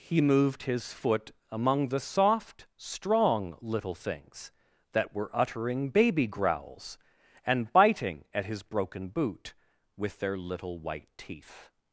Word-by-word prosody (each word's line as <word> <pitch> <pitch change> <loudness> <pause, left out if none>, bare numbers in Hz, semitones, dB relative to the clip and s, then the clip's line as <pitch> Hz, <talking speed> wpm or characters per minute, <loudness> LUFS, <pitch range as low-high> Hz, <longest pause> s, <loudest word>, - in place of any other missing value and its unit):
He 165 - +1
moved 140 -2 +4
his 125 -3 -3
foot 110 0 -1 0.2
among 130 +5 +1
the 135 +2 0
soft, 195 - +1
strong 185 - +1
little 110 -6 -4
things 70 -5 -9 0.4
that - - 0
were 105 0 -4
uttering 125 +3 -1
baby 210 - +5
growls 105 - -3 0.5
and 125 -3 +1
biting 185 - +6
at 100 - -2
his 105 -1 -7
broken 95 -1 -5
boot - - -4 0.4
with 105 0 -6
their 100 -1 -2
little 90 -1 -7
white 80 -2 -8
teeth. - - -15
115 Hz, 130 wpm, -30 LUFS, 95-140 Hz, 0.5 s, biting